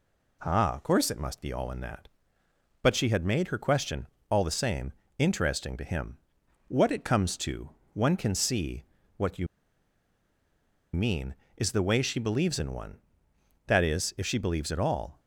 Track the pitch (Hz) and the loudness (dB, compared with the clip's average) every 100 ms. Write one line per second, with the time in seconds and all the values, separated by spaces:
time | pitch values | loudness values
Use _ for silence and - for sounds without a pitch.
0 | _ _ _ _ 82 92 76 64 - 196 | _ _ _ _ 0 2 2 0 2 2
1 | 285 - 69 - 71 64 62 64 62 - | 2 -2 -6 -6 -6 -4 -4 -6 -8 -10
2 | - _ _ _ _ _ _ _ 131 - | -18 _ _ _ _ _ _ _ 2 4
3 | 123 104 87 127 185 123 - 143 - 73 | 0 2 2 0 0 -2 0 0 0 -6
4 | - _ _ 107 82 - 127 71 67 - | -8 _ _ 0 0 0 -2 -2 -4 -10
5 | _ - 156 - 78 69 - 65 71 80 | _ 0 0 2 0 0 -6 -8 -4 -4
6 | 58 - _ _ _ _ _ 127 214 277 | -4 -12 _ _ _ _ _ 2 2 2
7 | - 117 92 - - 58 69 _ _ 101 | 2 2 2 -2 -6 -6 -12 _ _ 0
8 | 127 180 104 92 - 120 71 60 - _ | 2 2 0 0 0 0 -2 -6 -14 _
9 | _ - 98 - 87 _ _ _ _ _ | _ -4 -4 -2 -6 _ _ _ _ _
10 | _ _ _ _ _ _ _ _ _ 82 | _ _ _ _ _ _ _ _ _ -2
11 | 117 85 65 - _ - 107 107 92 117 | 0 0 -4 -10 _ -4 0 2 4 2
12 | 131 131 113 117 180 143 71 62 53 - | 2 -2 0 0 0 0 -4 -6 -10 -16
13 | _ _ _ _ _ _ - 98 85 80 | _ _ _ _ _ _ 2 4 4 2
14 | - - 95 120 90 82 73 80 131 87 | -2 -4 -2 -2 0 -2 -2 0 0 -2
15 | 55 - | -6 -14